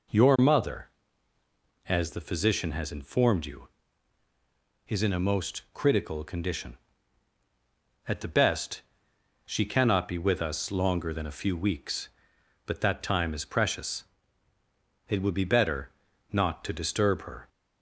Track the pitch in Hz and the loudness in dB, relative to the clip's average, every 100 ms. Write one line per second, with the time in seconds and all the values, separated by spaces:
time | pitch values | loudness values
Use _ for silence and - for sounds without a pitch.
0 | _ 104 131 131 131 147 78 64 - _ | _ 4 6 6 6 4 0 -10 -14 _
1 | _ _ _ _ _ _ _ _ - 90 | _ _ _ _ _ _ _ _ -2 0
2 | 78 85 - 85 104 104 85 76 73 76 | 0 -6 -6 0 2 0 -2 -4 -6 -8
3 | 69 - 120 95 76 - - _ _ _ | -4 2 4 4 -2 -12 -20 _ _ _
4 | _ _ _ _ _ _ _ _ _ 104 | _ _ _ _ _ _ _ _ _ -2
5 | 101 92 95 101 - - _ - 143 110 | 0 2 2 0 -2 -10 _ 0 2 2
6 | - 78 76 87 87 82 64 60 _ _ | 0 -8 -6 -4 -4 -4 -8 -16 _ _
7 | _ _ _ _ _ _ _ _ _ _ | _ _ _ _ _ _ _ _ _ _
8 | - 104 82 139 120 80 - - _ _ | -4 -4 0 4 4 2 -6 -12 _ _
9 | _ _ _ _ - - 101 131 123 95 | _ _ _ _ -8 -4 0 2 4 4
10 | 90 87 90 87 80 76 - 98 95 90 | 2 -2 0 2 -2 -4 -4 0 2 0
11 | 82 80 76 - 101 85 101 80 - - | -2 -6 -8 -4 -4 -2 -2 -4 -8 -10
12 | - _ _ _ _ _ - 87 101 95 | -10 _ _ _ _ _ -8 -2 -2 -2
13 | - 95 85 78 - - 104 - - - | -2 0 0 -4 -4 0 0 -2 -8 -10
14 | - _ _ _ _ _ _ _ _ _ | -14 _ _ _ _ _ _ _ _ _
15 | _ 101 98 90 95 120 92 69 67 _ | _ 0 0 0 2 2 2 -2 -8 _
16 | _ _ _ 98 90 - - 87 80 - | _ _ _ 0 0 -2 -8 -6 -4 0
17 | 104 92 - - - _ _ _ | 2 0 -6 -14 -18 _ _ _